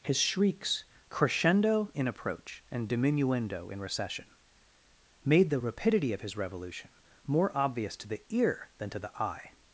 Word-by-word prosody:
His 140 -2 +1
shrieks, 195 - +2 0.2
crescendo 210 +5 +4
in 135 -3 -1
approach 120 - -6
and 115 -3 -4
diminuendo 125 -8 0
in 100 - -8
recession, 95 -1 -5 0.9
made 160 +4 +6
the 140 -3 +1
rapidity 130 - +1
of 95 - -8
his 105 0 -8
revolution 90 -3 -7 0.4
more 155 +4 +2
obvious 125 -7 -1
to 105 - -11
the 110 -1 -7
ear 245 - +1
than - - -6
to - - -7
the - - -10
eye. - - -5
135 Hz, 150 wpm, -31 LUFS, -, 0.9 s, made